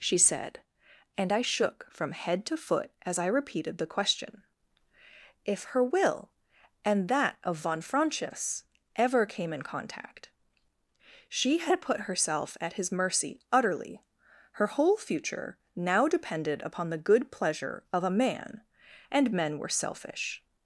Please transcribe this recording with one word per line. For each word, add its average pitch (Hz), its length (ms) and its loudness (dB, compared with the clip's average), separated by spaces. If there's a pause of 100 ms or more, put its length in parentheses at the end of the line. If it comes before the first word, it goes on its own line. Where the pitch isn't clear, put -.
she - 160 2
said, - 420 2 (560)
and 185 160 0
I 220 120 2
shook - 480 -2
from - 220 -6
head 185 340 -2
to 320 100 -4
foot - 320 -2 (140)
as 180 160 -4
I 175 80 0
repeated 180 500 -2
the 160 80 -2
question. - 560 -4 (1040)
If 208 200 -2
her 254 180 2
will 349 480 2 (520)
and 202 240 2
that 254 360 2
of 170 140 -2
von 160 240 -2
Francius - 840 -2 (320)
ever 240 320 4
came 170 260 -6
in 151 80 -6
contact. - 720 -12 (960)
She 294 300 2
had 359 200 2
put 214 220 -2
herself 160 580 0
at 170 140 -4
his 180 180 -4
mercy 180 480 0 (140)
utterly; 233 480 2 (520)
her 208 120 2
whole 339 320 4
future - 600 -6 (160)
now 185 320 4
depended 160 560 -2
upon 170 260 -6
the 160 80 -4
good 208 340 4
pleasure - 520 -4 (100)
of 175 100 2
a 185 60 2
man 208 520 -2 (500)
and 269 200 4
men 156 280 0
were - 100 -6
selfish. - 720 -4 (220)